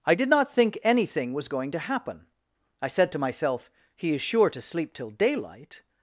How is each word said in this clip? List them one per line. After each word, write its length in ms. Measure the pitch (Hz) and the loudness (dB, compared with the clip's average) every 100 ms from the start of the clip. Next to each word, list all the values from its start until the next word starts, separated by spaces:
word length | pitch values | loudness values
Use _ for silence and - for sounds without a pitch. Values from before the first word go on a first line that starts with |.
I 100 | - | 2
did 140 | 175 262 | 2 4
not 220 | 294 269 | 2 4
think 280 | - 226 - | 2 2 2
anything 500 | 220 240 196 156 123 | 2 2 2 -2 -4
was 140 | 135 139 | -6 -4
going 240 | 135 135 | -4 -4
to 80 | 160 | -6
happen, 460 | 180 269 - 80 _ _ _ _ _ _ | -4 -6 -6 -12 _ _ _ _ _ _
I 60 | 139 | -2
said 240 | - 180 | 2 2
to 80 | 156 | 0
myself, 500 | 135 - 147 123 - _ _ | -2 0 -2 -2 -8 _ _
'He 200 | _ 170 | _ -2
is 60 | 143 | 0
sure 280 | - 226 196 | 0 4 2
to 120 | 131 | 2
sleep 320 | - 170 160 | -4 -4 -6
till 180 | - 117 | -8 -12
daylight.' 720 | 110 220 294 87 98 143 - _ _ | 0 0 0 -8 -16 -18 -18 _ _